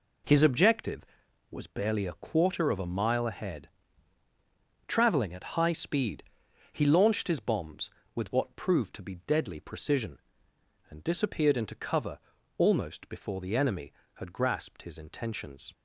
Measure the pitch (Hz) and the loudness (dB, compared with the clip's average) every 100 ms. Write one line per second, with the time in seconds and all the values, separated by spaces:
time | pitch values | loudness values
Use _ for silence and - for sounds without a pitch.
0 | _ _ - 147 147 123 202 226 - 71 | _ _ 4 6 6 6 4 4 -4 -8
1 | - _ _ _ _ 80 - - 104 107 | -12 _ _ _ _ -12 -8 -4 0 0
2 | 95 - - 160 180 185 156 95 90 90 | -2 -6 -2 2 2 0 -2 0 -2 0
3 | 110 120 120 104 101 76 - _ _ _ | 0 0 -2 -4 -8 -8 -14 _ _ _
4 | _ _ _ _ _ _ _ _ - - | _ _ _ _ _ _ _ _ -4 2
5 | 233 170 98 90 - - 165 165 - 143 | 4 2 0 -6 -6 0 0 0 -2 0
6 | 123 71 - _ _ _ _ - 147 160 | -2 -4 -14 _ _ _ _ 0 4 6
7 | 214 214 - 156 - 107 78 - - _ | 6 4 -2 -2 0 -2 -2 -10 -12 _
8 | _ - 110 127 - - - 170 104 - | _ -6 0 0 -2 -6 0 2 0 -8
9 | 92 90 - 151 123 82 - - - 143 | -10 -10 0 0 0 -10 -8 -6 0 0
10 | 101 69 _ _ _ _ _ _ _ 78 | -2 -10 _ _ _ _ _ _ _ -8
11 | - 170 - - 151 123 110 - - 160 | -4 -2 -2 2 2 2 -2 -6 -2 -2
12 | 110 76 _ _ _ - 180 175 80 - | -2 -10 _ _ _ 0 2 4 -2 -8
13 | - - - 95 92 113 143 92 71 _ | -12 -10 -6 -6 -2 0 0 -2 -8 _
14 | _ - 90 - 127 82 - - 85 80 | _ -14 -12 -2 -2 -2 -6 -12 -12 -12
15 | 78 - 117 110 78 67 - _ | -14 -6 -6 -6 -10 -12 -14 _